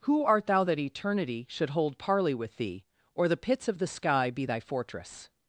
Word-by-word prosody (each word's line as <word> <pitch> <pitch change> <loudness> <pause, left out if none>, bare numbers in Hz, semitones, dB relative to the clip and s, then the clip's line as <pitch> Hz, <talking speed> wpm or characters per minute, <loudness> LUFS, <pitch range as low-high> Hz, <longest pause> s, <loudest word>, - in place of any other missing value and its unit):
Who 290 +1 +3
art 215 -3 +5
thou 190 -1 +5
that 170 -4 +1
eternity 145 - -3
should 155 0 -3
hold 150 -5 -1
parley 195 -6 +2
with 115 -3 -7
thee, 95 -5 -6 0.3
or 175 - +3
the 170 0 +2
pits 260 +3 -1
of 225 -5 0
the 185 - -1
sky 135 -6 +1
be 135 +1 -4
thy 115 -3 -2
fortress? 125 -1 -8
155 Hz, 210 wpm, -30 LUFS, 125-195 Hz, 0.3 s, art